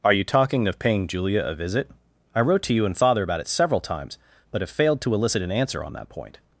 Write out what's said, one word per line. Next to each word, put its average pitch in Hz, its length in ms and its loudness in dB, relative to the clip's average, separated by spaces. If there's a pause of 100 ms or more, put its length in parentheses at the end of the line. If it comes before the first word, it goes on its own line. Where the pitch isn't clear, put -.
Are 104 100 6
you 98 100 2
talking 131 440 2
of 92 120 -2
paying 104 280 2
Julia 92 380 0
a 80 80 -4
visit? 90 380 -4 (420)
I 113 80 2
wrote 185 220 2
to - 100 -2
you 110 140 2
and 92 100 -4
father 127 240 4
about 85 180 -2
it - 80 -8
several 156 320 0
times 78 380 -8 (320)
but 104 120 -4
have 90 80 -6
failed 151 320 2
to 120 120 0
elicit 107 300 0
an 90 80 -4
answer 104 320 -2
on 76 100 -10
that - 160 -12
point. - 300 -16 (200)